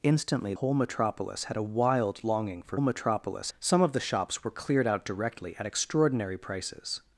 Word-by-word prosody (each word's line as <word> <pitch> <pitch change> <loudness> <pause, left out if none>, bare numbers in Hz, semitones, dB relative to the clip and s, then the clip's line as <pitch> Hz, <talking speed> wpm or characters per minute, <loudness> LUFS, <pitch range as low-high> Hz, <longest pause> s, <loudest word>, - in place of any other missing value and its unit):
Instantly 145 -8 +2
whole 130 +8 0
metropolis 130 -3 -1
had - - -6
a 110 - 0
wild 115 -1 +2
longing 110 -5 -1
for - - -8
metropolis. 130 -4 -1
Some 180 0 +5
of 175 - +5
the 125 - 0
shops - - -1
were - - -2
cleared 135 -4 +1
out 105 -4 +1
directly 105 +3 -5
at - - -5
extraordinary 125 -12 +2
prices. 95 0 -6
115 Hz, 165 wpm, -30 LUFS, 100-135 Hz, -, Some